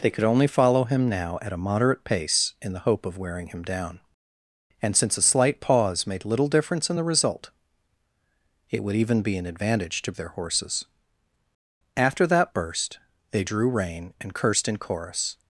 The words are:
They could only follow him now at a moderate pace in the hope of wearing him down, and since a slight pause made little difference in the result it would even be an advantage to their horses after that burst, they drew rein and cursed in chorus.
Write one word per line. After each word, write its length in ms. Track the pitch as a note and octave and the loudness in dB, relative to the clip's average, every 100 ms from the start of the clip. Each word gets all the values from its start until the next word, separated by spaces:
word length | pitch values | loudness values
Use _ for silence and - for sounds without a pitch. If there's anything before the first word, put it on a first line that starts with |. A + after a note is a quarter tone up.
They 80 | A2+ | 0
could 140 | - | 2
only 240 | A2 B2 C#3 | 2 4 4
follow 380 | - B2+ B2+ | 6 6 4
him 220 | A#2+ C3+ B2 | 2 2 2
now 300 | F#2+ E2+ F2 | 0 -4 -6
at 100 | G2+ | -6
a 40 | F2 | -4
moderate 460 | F#2+ G#2 B2+ - | 0 2 2 2
pace 520 | - G2 D#2 - - _ | 0 -2 0 0 0 _
in 140 | G#2 | -8
the 120 | F2+ | -2
hope 200 | - G#2 | 0 0
of 140 | F#2+ F2+ | -2 -8
wearing 280 | F2+ F2 F2 | -6 -6 -8
him 140 | F2 | -10
down, 380 | F2 F#2 E2+ E2+ _ _ _ _ _ _ _ _ | -6 -6 -6 -12 _ _ _ _ _ _ _ _
and 160 | A2 G2 | 0 2
since 180 | A2 | 0
a 60 | - | 2
slight 400 | - C3+ B2+ - | 4 4 4 2
pause 460 | - B2+ G2+ F2 - | 2 4 4 -2 -4
made 180 | F#2+ | -6
little 220 | G#2 A2+ D3 | -2 0 4
difference 420 | D#3 D3+ E3+ - | 2 0 -4 -2
in 80 | E3+ | -2
the 80 | |
result 460 | E3 D#3 B2 E2+ - _ _ _ _ _ _ _ _ _ _ _ _ | 0 2 2 -2 -14 _ _ _ _ _ _ _ _ _ _ _ _
it 140 | A2 | -4
would 100 | G2+ | -2
even 300 | G#2 A2+ A2+ | 0 2 2
be 120 | G#2+ F#2+ | 0 -4
an 120 | F2+ | -6
advantage 520 | E2+ G#2 A2+ E2+ - | -4 -2 -2 -2 -6
to 80 | - | -8
their 220 | F2+ E2+ - | -8 -10 -8
horses 480 | E2+ - D#2 - - _ _ _ _ _ _ _ _ _ _ - | -4 -4 -4 -10 -10 _ _ _ _ _ _ _ _ _ _ 2
after 300 | B2+ - F3 | 2 4 2
that 260 | F3 - | 4 2
burst, 460 | G#2 E2 - - - _ _ _ | -2 -4 -6 -8 -12 _ _ _
they 120 | G#2 | -4
drew 260 | F#2 G#2+ A#2+ | -2 0 0
rein 440 | A#2+ F2+ E2+ F2 _ | 0 -4 -8 -12 _
and 160 | G2+ | -12
cursed 320 | - A#2 G#2 - | -2 0 0 -2
in 100 | G#2 | -6
chorus. 600 | - E2+ E2+ - - - _ | -6 -8 -6 -8 -8 -10 _